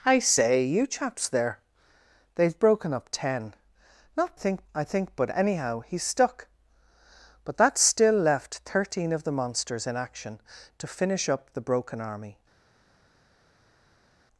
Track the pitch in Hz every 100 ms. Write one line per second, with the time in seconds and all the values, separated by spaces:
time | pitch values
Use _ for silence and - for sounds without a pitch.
0 | 254 262 240 - 117 127 127 180 277 -
1 | - - - 127 117 - _ _ _ _
2 | _ _ _ - 170 165 220 214 170 127
3 | - - 139 131 107 - _ _ _ -
4 | _ - 359 - 196 190 _ 151 151 196
5 | 185 - 127 - 196 180 123 113 - 175
6 | - - 247 - - _ _ _ _ _
7 | _ - - _ - - 247 - - -
8 | 220 214 156 135 - - - 196 202 -
9 | 170 160 156 139 123 120 - 117 127 120
10 | 123 - 110 110 _ - - _ 156 -
11 | 185 190 - 135 _ 135 117 123 123 117
12 | 110 104 107 104 _ _ _ _ _ _
13 | _ _ _ _ _ _ _ _ _ _
14 | _ _ _